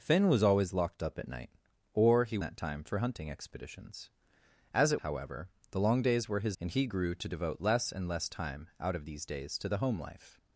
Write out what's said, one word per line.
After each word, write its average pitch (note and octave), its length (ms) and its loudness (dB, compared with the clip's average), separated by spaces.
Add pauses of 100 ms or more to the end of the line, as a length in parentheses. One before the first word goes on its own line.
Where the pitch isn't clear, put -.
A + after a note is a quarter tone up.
Finn F#3+ 260 4
was C3 140 6
always G2+ 320 6
locked F2 300 0
up D#2 160 -4
at - 80 -8
night, B1 240 -10 (420)
or A#2 300 6
he A2 160 -2
that E2 180 -6
time D2+ 240 -4
for G2+ 160 -4
hunting G#2 320 -4
expeditions. - 800 -12 (640)
As D3 180 2
it - 100 0
however, C#2 480 -6 (200)
the F#2+ 100 -2
long A#2 200 4
days A#2+ 300 2
were G#2 100 0
his G#2 180 -2
and - 120 -4
he C3+ 160 0
grew F#2 280 0
to - 140 -8
devote E2 320 -4
less A2 320 0
and F#2 160 -4
less E2+ 220 -4
time D2 400 -8 (100)
out F2+ 160 -2
of D2+ 80 -6
these D2+ 220 -10
days C#2+ 320 -8
to G2+ 100 -6
the G2 160 -2
home A#2 160 0
life. - 400 -14 (160)